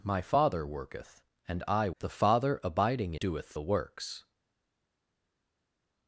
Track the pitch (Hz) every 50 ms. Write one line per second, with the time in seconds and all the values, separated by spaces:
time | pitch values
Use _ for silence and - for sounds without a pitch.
0 | - 101 98 92 87 - - 139 151 143 98 82 76 73 73 71 65 - - -
1 | - - - - _ _ _ _ _ - 90 87 - - 101 107 110 95 80 _
2 | - 92 - - 107 104 113 120 123 139 143 - - 92 80 98 101 113 131 120
3 | 101 87 80 76 - 95 80 71 - - - 76 76 85 104 90 - - _ -
4 | - - - - _ _ _ _ _ _ _ _ _ _ _ _ _ _ _ _
5 | _ _ _ _ _ _ _ _ _ _ _ _ _ _ _ _ _ _ _ _
6 | _